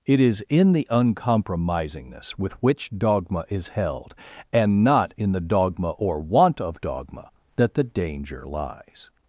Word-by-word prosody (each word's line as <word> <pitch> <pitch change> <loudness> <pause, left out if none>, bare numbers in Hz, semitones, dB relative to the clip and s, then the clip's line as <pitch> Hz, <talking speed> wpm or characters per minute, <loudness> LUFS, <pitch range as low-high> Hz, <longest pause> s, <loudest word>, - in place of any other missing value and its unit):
It 135 0 +4
is 115 -6 +3
in 185 +5 +6
the 155 -4 0
uncompromisingness 90 - -1
with 95 -1 -5
which 130 +3 0
dogma 95 -6 0
is 95 -4 -6
held - - -5 0.4
and 105 -3 +4
not 145 +5 +4
in 105 -3 -1
the 95 -1 -2
dogma 90 -1 0
or 75 - -3
want 160 - +4
of 85 - -7
dogma - - -9 0.3
that 120 -1 +2
the 145 - +1
danger 80 - -7
lies. 75 +2 -10
100 Hz, 150 wpm, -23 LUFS, 85-120 Hz, 0.4 s, in